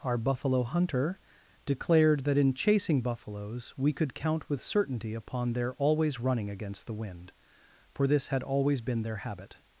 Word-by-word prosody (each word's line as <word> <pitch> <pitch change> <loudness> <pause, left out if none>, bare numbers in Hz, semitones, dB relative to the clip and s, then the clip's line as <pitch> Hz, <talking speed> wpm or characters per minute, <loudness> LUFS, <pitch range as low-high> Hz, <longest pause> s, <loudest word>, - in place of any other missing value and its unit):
Our 125 -2 0
buffalo 130 +1 +1
hunter 160 +3 0 0.5
declared 155 +1 +4
that 145 0 +2
in 135 -2 +5
chasing 175 -2 +3
buffaloes 115 -1 -6
we 140 +3 +2
could 145 -2 -2
count 160 -1 -2
with 145 -3 -2
certainty 125 - -1
upon 120 +2 -3
their 125 +1 -2
always 150 -1 +2
running 120 -4 0
against 100 0 -8
the 115 - -5
wind, 95 -5 -9 0.6
for 140 - +1
this 145 -1 +2
had 135 -1 0
always 140 0 +1
been 115 -1 -2
their 110 -1 -4
habit. 100 -1 -10
130 Hz, 165 wpm, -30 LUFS, 115-145 Hz, 0.6 s, in